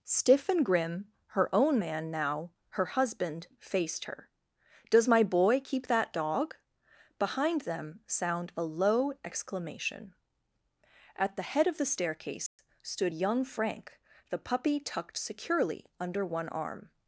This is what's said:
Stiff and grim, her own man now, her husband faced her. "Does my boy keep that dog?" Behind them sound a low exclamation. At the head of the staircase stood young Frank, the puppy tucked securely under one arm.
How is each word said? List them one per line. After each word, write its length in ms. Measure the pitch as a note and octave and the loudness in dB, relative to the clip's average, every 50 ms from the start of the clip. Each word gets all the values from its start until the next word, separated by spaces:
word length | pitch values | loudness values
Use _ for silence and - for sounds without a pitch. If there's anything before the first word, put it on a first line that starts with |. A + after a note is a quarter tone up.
| _ | _
Stiff 460 | - - - - - C4 C#4 - - | -4 -4 0 6 6 6 6 6 0
and 160 | F#4+ F4 C4+ | 2 2 4
grim, 460 | G3 F3+ E3+ E3 E3 E3+ F#3 G3+ - _ _ _ | 4 2 2 2 0 -4 -6 -8 -12 _ _ _
her 260 | _ - G3+ F#3 - - | _ 0 0 0 4 4
own 260 | G3+ C4 D#4 D4 | 4 4 4 4
man 340 | A3+ F3 D#3+ D#3 D#3 D#3+ D#3+ | 2 0 0 -4 -4 -4 -4
now, 420 | D#3+ D#3 D3+ C#3+ D3 D3+ E3 F3 _ _ _ _ | -4 -2 -2 -2 -2 -4 -6 -10 _ _ _ _
her 160 | - - F#3 | -2 -2 -2
husband 640 | - - C4 C4 A#3 - _ F3+ E3 D#3+ E3 E3 - _ _ | 0 0 0 0 0 0 _ -4 -4 -4 -8 -12 -14 _ _
faced 460 | - - - F#3+ E3+ D#3 - - - | -8 -2 -2 -2 -2 -2 -6 -8 -10
her. 260 | - - - - _ _ _ _ _ _ _ _ _ - - _ - | -10 -12 -12 -16 _ _ _ _ _ _ _ _ _ -20 -20 _ 6
"Does 180 | - A#3 A3+ B3 | 6 6 8 8
my 140 | A#3 A3+ | 6 6
boy 380 | A3 - F3+ F3 F3+ G3+ B3 C4+ | 6 6 6 6 6 6 4 2
keep 260 | C4+ - C#4 C4 C4 | 0 -2 -4 -4 0
that 260 | - A#3+ A3+ - - | 0 0 0 0 -2
dog?" 440 | - E3 D#3 D#3 D#3 G#3 D#4 D#4+ - _ _ _ _ _ _ _ - - - _ _ _ | -4 -4 -2 0 0 0 -2 -2 -6 _ _ _ _ _ _ _ -20 -20 -20 _ _ _
Behind 440 | G3+ G3 - C4+ C#4 D#4+ E4+ D4 | -4 -2 0 -2 0 0 0 -2
them 380 | - - E3 E3 D3+ D3+ D#3+ - _ | -2 -4 -6 -6 -8 -12 -14 -16 _
sound 460 | - - - F3+ F3 E3+ F3 F3 F3 _ | -8 -6 -4 -2 -2 -2 -2 -4 -6 _
a 60 | - | -4
low 520 | E3+ D#3+ D#3 E3 F#3 G3+ A3 A#3+ C4+ C#4+ C#4 _ - | -4 -4 0 2 2 4 4 4 0 -2 -4 _ -12
exclamation. 880 | F#3 - - - - G3+ F#3 E3+ D#3 - D3 - - - - - G3 _ _ _ _ _ _ _ _ _ _ _ _ _ _ _ _ _ - - - _ | -10 -10 -10 -8 -6 -6 -6 -6 -6 -8 -6 -8 -8 -8 -8 -14 -16 _ _ _ _ _ _ _ _ _ _ _ _ _ _ _ _ _ -20 -20 -20 _
At 200 | - F#3+ G3 - | -4 -4 -2 -2
the 60 | - | -6
head 240 | F3 - - C#4 D#4 | -8 -2 2 2 2
of 120 | F#4 D#4 - | 2 2 0
the 80 | C#4+ | -4
staircase 760 | - - - F3+ E3 D#3 _ - D3 D3 E3+ - - _ _ _ _ _ _ | -4 -2 -2 -2 -2 -2 _ -8 -8 -8 -6 -10 -10 _ _ _ _ _ _
stood 320 | - - - - G3 F3 | -12 -12 -4 -2 0 0
young 320 | E3 D#3+ F#3 G3 A#3 B3+ C4 | 0 0 0 0 2 0 -2
Frank, 560 | C4 - - A3 G#3+ - - - - - _ _ _ - - _ _ | -2 -4 -4 -4 -4 -4 -8 -14 -20 -20 _ _ _ -20 -20 _ _
the 80 | - F3+ | -6 -6
puppy 400 | _ - B3 B3+ - D4+ D4 D4 | _ -2 -4 0 2 0 0 0
tucked 380 | C#4 - - - E3 - - | -4 -4 -6 -6 -6 -6 -10
securely 680 | - - - G3+ - - - E4+ E4+ A#3+ D#3+ - - _ _ _ _ | -10 -10 -10 -10 -12 -4 -2 0 2 2 0 -2 -8 _ _ _ _
under 260 | F#3 F3+ F3 G3+ G3 | -6 -4 -2 -4 -4
one 240 | F3 E3 E3 E3 D#3+ | -2 -4 -4 -4 -4
arm. 400 | - D#3+ D#3 - - - - - _ _ _ | -6 -6 -6 -6 -8 -10 -14 -20 _ _ _